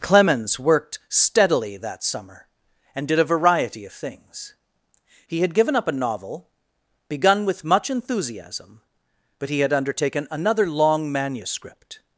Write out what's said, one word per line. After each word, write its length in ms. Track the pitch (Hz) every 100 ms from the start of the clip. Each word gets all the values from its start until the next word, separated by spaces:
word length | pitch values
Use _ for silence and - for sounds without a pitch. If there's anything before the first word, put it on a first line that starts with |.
Clemens 580 | - 202 196 131 107 -
worked 380 | 135 151 - - _
steadily 680 | - - 226 190 143 107 98
that 260 | 107 92
summer 440 | - 120 95 92 _ _ _ _ _
and 120 | 139 139
did 120 | 156
a 40 |
variety 640 | 151 165 170 175 120 110
of 80 | 98
things. 600 | - 139 - _ - - _ _ _ _ _ _ _ _
He 140 | 165
had 120 | 180
given 220 | 165 226
up 120 | 262 170
a 120 | 135
novel, 480 | 123 104 95 156 _ _ _ _ _ _ _
begun 360 | 147 185 202
with 200 | 208 180
much 240 | 156 196 -
enthusiasm, 880 | 262 247 233 135 104 87 - 92 110 _ _ _ _ _ _
but 120 | 139
he 100 | 147
had 140 | 135
undertaken 540 | 143 135 - 143 147 147
another 360 | 151 196 220 190
long 440 | 151 156 156 151
manuscript. 880 | 143 139 127 92 - - - _ - _